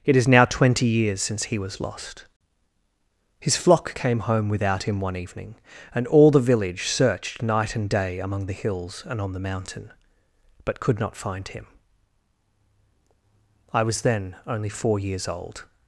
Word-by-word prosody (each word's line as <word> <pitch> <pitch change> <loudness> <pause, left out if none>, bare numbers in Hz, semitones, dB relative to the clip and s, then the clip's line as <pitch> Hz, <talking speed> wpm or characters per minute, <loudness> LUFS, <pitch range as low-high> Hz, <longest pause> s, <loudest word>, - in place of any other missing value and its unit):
It 145 - +4
is 130 -1 +4
now 125 -1 +9
twenty 125 -1 +3
years 110 -4 0
since 105 0 -2
he 115 -4 -4
was 95 +1 -8
lost. - - -10 1.1
His - - +2
flock - - +4
came 120 -3 -1
home 110 +1 0
without 100 -2 -1
him 100 -3 -3
one 95 -1 -5
evening, 100 +4 -12 0.4
and 120 0 -2
all 150 +1 +9
the 145 - +7
village 110 -8 0
searched - - 0
night 110 0 -1
and 105 -4 -4
day 95 -4 -2
among 100 +1 -6
the 100 - -7
hills 95 -3 -7
and 120 -5 -6
on 100 -1 -6
the 95 - -9
mountain, 95 0 -9 0.7
but - - -5
could - - -1
not - - -5
find 95 0 -8
him. - - -14 2.1
I 115 - +3
was 110 -1 -2
then 100 -7 -1
only 110 -4 -5
four 105 0 -1
years 95 -1 -5
old." 85 -1 -10
105 Hz, 165 wpm, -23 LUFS, 95-115 Hz, 2.1 s, now